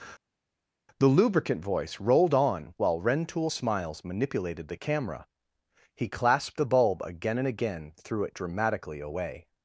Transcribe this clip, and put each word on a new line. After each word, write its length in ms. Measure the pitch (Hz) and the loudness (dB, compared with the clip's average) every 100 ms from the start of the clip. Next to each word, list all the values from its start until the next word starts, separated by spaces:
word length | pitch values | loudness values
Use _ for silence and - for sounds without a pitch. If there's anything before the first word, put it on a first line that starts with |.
| - - _ _ _ _ _ _ _ _ | -20 -20 _ _ _ _ _ _ _ _
The 100 | 135 | 6
lubricant 560 | 139 233 185 - 101 | 6 6 2 0 -4
voice 380 | 95 87 73 - | -2 -2 -4 -4
rolled 320 | 101 139 180 | 4 4 6
on 400 | 135 139 87 76 - | 4 2 -2 -8 -2
while 220 | 98 85 | 0 2
Rentoul 520 | 101 143 165 165 160 | 0 0 -2 -4 -4
Smiles 560 | - 120 101 85 - | -2 -2 -2 -4 -8
manipulated 640 | 87 95 135 113 87 82 78 | -8 -4 -2 -2 -4 -8 -10
the 80 | 87 | -8
camera. 500 | - 151 110 67 - _ _ _ _ _ _ _ | -4 -4 -4 -10 -14 _ _ _ _ _ _ _
He 100 | 120 | -6
clasped 520 | - 120 139 - - | 0 2 2 0 -4
the 80 | 135 | 2
bulb 360 | 127 113 85 | 4 4 0
again 360 | 85 85 110 117 | -6 -4 -4 -2
and 80 | 135 | -2
again 460 | 110 113 87 73 - | -2 -4 -4 -12 -18
threw 260 | - 110 | -6 -4
it 120 | 95 | -4
dramatically 680 | - 87 90 110 104 - 76 | -4 -6 0 0 -2 -6 -8
away. 480 | 73 82 85 65 _ _ | -6 -6 -6 -8 _ _